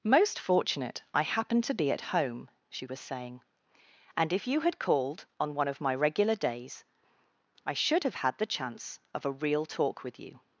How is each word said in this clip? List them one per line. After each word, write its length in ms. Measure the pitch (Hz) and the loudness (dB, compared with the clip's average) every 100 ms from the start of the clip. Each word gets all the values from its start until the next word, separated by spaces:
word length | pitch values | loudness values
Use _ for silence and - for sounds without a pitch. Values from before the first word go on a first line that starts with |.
"Most 360 | 214 277 415 - | 6 6 4 0
fortunate 640 | - 180 - - 131 - _ | 2 2 2 -4 -6 -8 _
I 80 | - | -2
happened 420 | 156 - 220 233 | 0 -2 0 0
to 80 | 226 | 0
be 180 | 233 143 | 0 0
at 180 | - - | 0 0
home," 400 | 185 135 120 135 _ _ | 0 0 -4 -12 _ _
she 160 | - | -12
was 140 | 127 131 | -10 -10
saying. 420 | - 131 123 123 _ _ _ _ - _ - - | -8 -8 -8 -12 _ _ _ _ -20 _ -8 -2
"And 160 | 160 | 0
if 140 | 190 240 | 0 0
you 140 | 294 | 0
had 180 | 311 - | 0 0
called 460 | - 143 131 165 - _ | 2 2 2 -6 -14 _
on 140 | 151 | -4
one 140 | 143 139 | 0 -2
of 120 | 139 | 0
my 160 | 143 | -2
regular 400 | 131 151 151 208 | 4 2 4 2
days, 480 | 220 135 120 127 - _ _ _ _ _ _ _ _ | 2 0 -2 -10 -16 _ _ _ _ _ _ _ _
I 80 | - | -6
should 300 | 143 - 330 | -2 2 2
have 120 | 269 | 2
had 220 | - 131 - | 0 -2 0
the 80 | |
chance 540 | 214 - 127 113 - - _ | -4 -2 -6 -6 -14 -16 _
of 120 | - | -4
a 60 | 143 | -4
real 340 | 135 151 147 | -2 0 0
talk 380 | 156 - 143 - | 0 0 0 0
with 160 | 127 - | -10 -10
you. 220 | - 131 _ _ | -16 -16 _ _